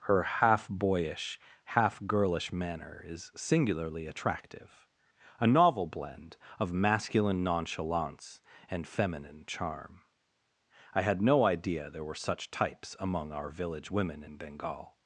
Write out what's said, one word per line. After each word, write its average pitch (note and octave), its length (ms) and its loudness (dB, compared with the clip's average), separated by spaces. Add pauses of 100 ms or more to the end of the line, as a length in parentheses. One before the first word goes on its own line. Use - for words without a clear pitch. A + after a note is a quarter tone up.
Her G2 180 4
half A2 440 4
boyish, F#2 720 -2 (260)
half - 420 2
girlish F#2+ 440 2
manner E2 540 -6
is E2+ 300 -12
singularly E2 720 0
attractive - 800 -8 (520)
a A#2 80 4
novel C3 400 6
blend D2+ 500 -12 (220)
of F#2 120 0
masculine G2+ 720 2
nonchalance E2 1000 -2 (260)
and E2+ 180 -4
feminine D2+ 640 -4
charm. E2 540 -8 (920)
I F#2+ 100 2
had G2 180 2
no B2+ 240 6
idea E2+ 440 0
there D#2 140 -8
were D2+ 120 -6
such - 360 -4
types - 480 -4
among F2 320 -2
our D2 180 -6
village D#2+ 400 -6
women E2+ 360 -2
in D2+ 140 -16
Bengal. D2 580 -10 (100)